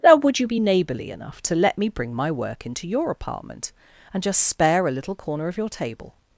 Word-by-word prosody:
Now 335 -2 +12
would 280 -3 +2
you 250 - 0
be 230 0 -2
neighbourly 185 - 0
enough 150 - -14
to 175 - 0
let 195 +4 +3
me 210 +2 -1
bring 120 - -7
my 135 +6 -2
work 115 -6 -7
into 125 +8 -8
your 265 - -1
apartment, - - -9 0.4
and 190 -1 -4
just 195 -2 +7
spare 170 +2 +4
a - - 0
little 135 +9 -7
corner 155 -3 -6
of 180 - -7
your 220 0 -3
table? 115 - -10
180 Hz, 225 wpm, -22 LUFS, 140-215 Hz, 0.4 s, Now